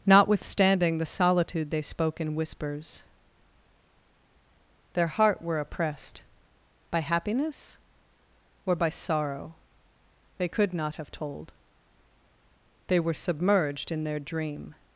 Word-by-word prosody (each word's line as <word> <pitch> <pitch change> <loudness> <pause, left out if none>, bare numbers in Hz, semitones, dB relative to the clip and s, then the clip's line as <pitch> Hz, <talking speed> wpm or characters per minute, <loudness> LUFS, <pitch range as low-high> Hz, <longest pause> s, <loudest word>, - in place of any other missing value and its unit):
Notwithstanding 195 -3 +6
the 165 - -1
solitude 175 -2 +2
they 155 0 -1
spoke 160 +1 -1
in 155 -2 -2
whispers. 155 -1 -5 1.9
Their 170 -1 +3
heart 215 +4 +3
were 165 -2 -1
oppressed: 150 0 -4 0.7
by 170 - +1
happiness? 210 - -2 0.9
or 180 -2 +3
by 165 -1 +2
sorrow? 155 -2 -2 0.8
They 180 -3 0
could 205 +1 +1
not 155 -3 -3
have 155 - -10
told. 145 -2 -9 1.3
They 180 -1 +4
were 165 -1 0
submerged 175 -3 +1
in 155 -1 -2
their 150 -1 -2
dream. 150 0 -6
165 Hz, 110 wpm, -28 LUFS, 155-180 Hz, 1.9 s, Notwithstanding